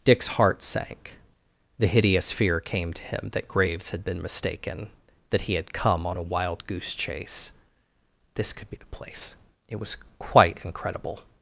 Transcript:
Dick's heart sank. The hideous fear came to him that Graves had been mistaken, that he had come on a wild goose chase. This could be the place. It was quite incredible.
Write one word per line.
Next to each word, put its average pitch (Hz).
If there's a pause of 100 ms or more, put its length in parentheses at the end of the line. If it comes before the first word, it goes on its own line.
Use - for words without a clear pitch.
Dick's -
heart -
sank. - (600)
The 110
hideous 95
fear 87
came 85
to -
him -
that -
Graves 90
had 92
been 87
mistaken, - (440)
that 104
he 98
had -
come 87
on 90
a 90
wild 87
goose -
chase. - (840)
This -
could -
be -
the -
place. - (340)
It 107
was - (220)
quite -
incredible. - (200)